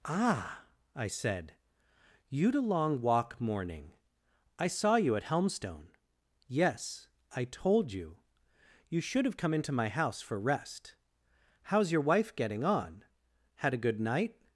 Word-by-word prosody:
"Ah!" - - 0 0.3
I - - -4
said. 90 -6 -3 0.8
"You'd 190 - +3
a 290 - +3
long 155 - +1
walk 120 0 +2
morning. 90 - -5 0.7
I 175 - +1
saw 210 +5 +3
you 215 - +4
at 105 - -3
Helmstone." 155 - -2 0.6
"Yes. - - 0 0.3
I 125 - -2
told 185 - +2
you." 85 -4 -10 0.7
"You 170 - 0
should 260 - +1
have 250 -7 -1
come 170 -2 0
into 155 -1 -1
my 115 -5 +1
house - - -1
for - - -6
rest. - - -3 0.7
How's 205 -3 +3
your 160 -2 +4
wife 205 +10 +3
getting 105 -2 -2
on - - 0 0.5
had 140 -3 0
a - - -3
good 115 -2 0
night?" 205 - -1
145 Hz, 145 wpm, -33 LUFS, -, 0.8 s, you